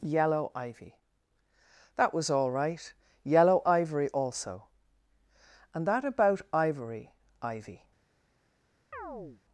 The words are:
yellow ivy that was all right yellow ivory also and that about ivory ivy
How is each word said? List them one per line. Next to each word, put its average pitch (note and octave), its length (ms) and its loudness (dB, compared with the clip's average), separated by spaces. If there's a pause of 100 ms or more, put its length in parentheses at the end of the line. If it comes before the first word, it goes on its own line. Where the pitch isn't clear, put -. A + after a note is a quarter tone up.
yellow D#3 540 0
ivy A#2+ 420 -12 (960)
that - 180 2
was D#3 160 -2
all C3+ 220 0
right D3+ 420 -4 (300)
yellow E3+ 420 6
ivory D#3+ 440 2
also A#2+ 580 -6 (1040)
and D#3+ 140 -2
that A#3 160 0
about G#3 380 2 (100)
ivory C#3 640 -2 (280)
ivy A2+ 440 -10 (1700)